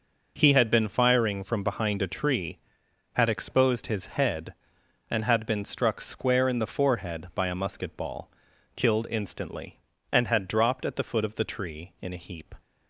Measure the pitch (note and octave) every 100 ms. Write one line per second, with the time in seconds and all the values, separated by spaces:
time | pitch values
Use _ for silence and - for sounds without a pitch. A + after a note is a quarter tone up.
0 | _ _ _ - D3+ C3+ A2+ A#2 A2 -
1 | B2 B2 A2 G2 F#2+ G#2+ G2+ - A2 G2+
2 | F#2+ - D3 A#2+ E2 - _ _ _ _
3 | _ - A#2 G#2+ - C3 C3 B2 - G2+
4 | - - C3 E2 E2 - _ _ _ _
5 | _ A2+ A2+ A#2 G#2+ G#2+ G2+ - A#2 -
6 | - - B2+ B2+ C3 B2 A2 - C#3 A2+
7 | F#2 D#2+ F2 - F#2 F2+ G2 - E2+ -
8 | D2+ B1 - _ _ _ _ - A#2+ A2
9 | A2 A2 G2+ - E2 D#2+ D#2 - _ _
10 | _ C3 A2 A2 F#2+ A2 A#2 C3 D3+ -
11 | B2 A2+ G#2 - A2 - F#2 D#2 F2 _
12 | F#2+ F2+ - E2 - - _ _